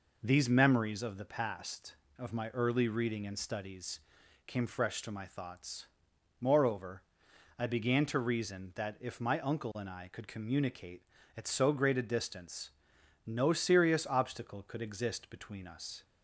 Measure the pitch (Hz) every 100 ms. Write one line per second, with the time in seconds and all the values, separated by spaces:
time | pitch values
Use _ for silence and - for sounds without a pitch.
0 | _ _ 110 139 120 123 139 123 107 104
1 | 113 98 104 - 110 90 - - - -
2 | _ - 120 113 113 123 120 120 120 110
3 | 117 107 101 101 - 107 98 95 - -
4 | _ _ _ _ - 127 120 - 113 -
5 | - 101 95 - 90 90 - - - _
6 | _ _ _ _ 123 151 127 101 92 95
7 | _ _ _ - - - 120 117 110 131
8 | 147 147 120 117 101 95 92 101 107 107
9 | 120 - 120 156 139 147 117 107 98 90
10 | 92 - 107 113 110 139 135 - 87 90
11 | _ _ - - - - 131 147 135 127
12 | 110 117 - 95 87 - - _ _ _
13 | _ _ - 113 139 165 - 180 170 156
14 | - 131 127 - 110 101 - 117 113 98
15 | 117 - - - - 101 90 82 - -
16 | _ _